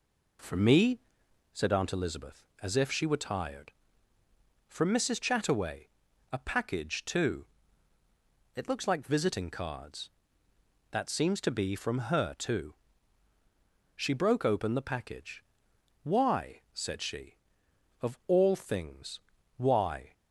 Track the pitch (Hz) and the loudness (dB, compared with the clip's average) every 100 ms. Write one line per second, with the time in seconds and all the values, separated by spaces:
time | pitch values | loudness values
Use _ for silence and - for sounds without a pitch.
0 | _ _ _ _ - 90 107 147 240 247 | _ _ _ _ -6 4 8 8 8 2
1 | _ _ _ _ _ - 101 98 92 95 | _ _ _ _ _ -2 2 2 2 -2
2 | 90 78 71 - _ _ 98 120 135 - | -2 -4 -12 -18 _ _ -2 0 0 0
3 | 160 151 - 98 80 71 73 _ _ _ | 0 0 -2 -4 -4 -8 -18 _ _ _
4 | _ _ _ _ _ _ _ - 170 233 | _ _ _ _ _ _ _ -2 2 2
5 | - 240 - 147 - 120 85 71 - _ | 0 -2 0 0 2 0 0 -6 -16 _
6 | _ _ _ 131 - 247 - 90 78 - | _ _ _ -8 -2 -2 -2 -6 -4 -8
7 | - 175 147 76 - _ _ _ _ _ | -2 0 0 -2 -12 _ _ _ _ _
8 | _ _ _ _ _ - 123 254 - 170 | _ _ _ _ _ -10 -4 -2 0 0
9 | 127 151 175 - 87 - 85 69 71 - | 2 2 2 -2 -6 -6 -6 -6 -12 -14
10 | - _ _ _ _ _ _ _ _ 110 | -14 _ _ _ _ _ _ _ _ -6
11 | 104 - 160 196 - 107 95 98 - 123 | -4 0 0 2 0 0 -2 -2 -2 -2
12 | 117 160 90 69 - 110 76 - _ _ | 0 0 0 -4 -4 -4 -4 -16 _ _
13 | _ _ _ _ _ _ _ _ _ - | _ _ _ _ _ _ _ _ _ -6
14 | - 135 196 240 120 101 107 123 - 127 | -4 2 2 4 2 2 0 -2 -4 -8
15 | - 64 - - _ _ _ _ _ _ | -8 -14 -14 -18 _ _ _ _ _ _
16 | 143 208 262 139 65 - _ - - 73 | -2 2 2 0 -2 -16 _ -10 -8 -6
17 | - 71 67 _ _ _ _ _ _ _ | -6 -8 -12 _ _ _ _ _ _ _
18 | 120 127 - 180 190 190 - 101 78 67 | -6 -6 2 4 6 2 -2 -4 -4 -12
19 | - - _ _ _ - 127 120 90 71 | -16 -16 _ _ _ -2 2 2 0 -4
20 | 67 _ _ | -14 _ _